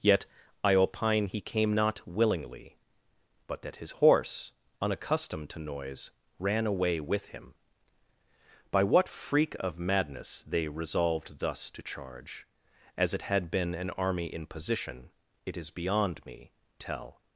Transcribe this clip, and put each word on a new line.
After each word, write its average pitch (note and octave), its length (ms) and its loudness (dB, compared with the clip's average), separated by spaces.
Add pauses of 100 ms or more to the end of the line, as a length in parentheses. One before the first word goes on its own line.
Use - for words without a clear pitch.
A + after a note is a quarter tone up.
Yet G2+ 240 6 (380)
I G2 120 6
opine G#2+ 520 2
he G2+ 140 -6
came G#2+ 340 0
not G#2+ 340 0
willingly, D#2 720 -2 (720)
but D#2+ 140 -6
that - 160 -8
his E2+ 140 -8
horse, - 600 4 (300)
unaccustomed G2+ 720 -2
to - 80 -10
noise, C#2 520 -8 (280)
ran G#2+ 280 0
away F2+ 320 2
with D#2+ 280 -2
him. - 280 -16 (1120)
By G2 140 6
what D3 260 6
freak - 500 0
of E2+ 200 -4
madness F2 680 -2
they D#2+ 200 0
resolved D#2+ 720 0
thus D#2 320 -2
to - 100 -12
charge, - 640 -12 (520)
as F2+ 160 2
it - 100 -4
had F#2+ 260 0
been F2 240 0
an F2 180 -4
army F#2 360 0
in D#2+ 180 -6
position, D#2 640 -6 (360)
it F2 120 -6
is E2 120 -8
beyond F#2 560 0
me A#1+ 260 -14 (280)
tell. B1 420 -8 (140)